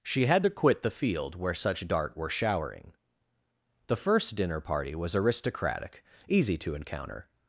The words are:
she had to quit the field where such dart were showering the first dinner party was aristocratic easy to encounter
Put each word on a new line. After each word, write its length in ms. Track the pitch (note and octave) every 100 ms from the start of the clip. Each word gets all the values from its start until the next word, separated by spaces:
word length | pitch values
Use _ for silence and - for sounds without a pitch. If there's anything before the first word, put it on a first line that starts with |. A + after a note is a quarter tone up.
she 240 | - - B2
had 160 | F#3
to 80 | F#3+
quit 320 | - D3 -
the 80 | A2+
field 460 | - C3 E2 C#2 E2+
where 180 | F2+
such 340 | E2 G#2+ F#2 E2+
dart 300 | E2+ D2+ -
were 120 | D#2+
showering 640 | - A2 F#2 C#2+ G1+ G1+ _ _ _ _ _ _ _ _ _ -
the 80 | A#2
first 400 | G3 G#3+ - G#2
dinner 240 | F2+ D#2+
party 340 | - D2+ C#2
was 220 | D#2 E2+ G2
aristocratic 880 | A2 A#2 B2+ - D#2 - - - _ - -
easy 300 | G3 A2 D#2+
to 180 | E2+ D2
encounter 540 | D2+ D2 C#2 - - _